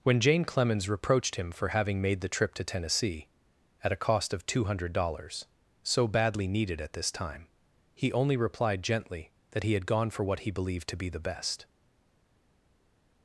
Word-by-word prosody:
When 125 -2 +6
Jane 155 +7 +6
Clemens 110 -9 +2
reproached 125 +5 +2
him 85 -3 -5
for 95 +3 -2
having 105 -1 +1
made 95 -1 +1
the - - -3
trip - - +1
to - - -4
Tennessee, 80 -2 -1 0.5
at - - +1
a - - +2
cost - - +1
of 90 -3 -4
two 125 - +2
hundred 95 -5 -3
dollars, 85 -3 -3 0.4
so 125 - +4
badly 110 -3 +2
needed 95 -5 -1
at 75 - -9
this - - 0
time, - - -8 0.4
he 130 - 0
only 135 +4 +3
replied 110 -5 0
gently 90 -6 -2 0.2
that 110 - -2
he 110 +1 +2
had 100 -3 0
gone 110 +1 +2
for 105 0 -3
what 95 -1 -1
he 110 - -4
believed 90 -3 -4
to - - -5
be 95 -2 -4
the 85 0 -8
best. 80 - -3
100 Hz, 185 wpm, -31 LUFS, 90-115 Hz, 0.5 s, When